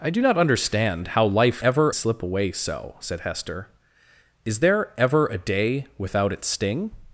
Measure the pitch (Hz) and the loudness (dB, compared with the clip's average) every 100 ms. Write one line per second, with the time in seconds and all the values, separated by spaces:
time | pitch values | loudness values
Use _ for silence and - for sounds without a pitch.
0 | 160 196 262 185 170 120 - 107 110 85 | -2 0 2 4 4 2 2 0 0 -2
1 | 92 117 110 98 123 - 120 135 151 - | -2 2 4 4 2 4 0 2 0 0
2 | 113 113 90 95 101 - - 69 - - | -2 -2 -2 -2 -2 -2 -6 -6 -10 -14
3 | - 87 92 80 - 87 95 _ _ _ | -10 -8 -6 -8 -8 -10 -12 _ _ _
4 | _ _ _ _ 113 107 170 208 - - | _ _ _ _ -6 2 2 2 -2 0
5 | 127 151 151 104 - 98 110 135 135 - | 2 2 2 -2 -2 0 0 -2 -8 -10
6 | 98 101 101 - - - 98 123 214 - | -4 0 0 -2 -6 -2 -2 -2 -6 -10
7 | - | -20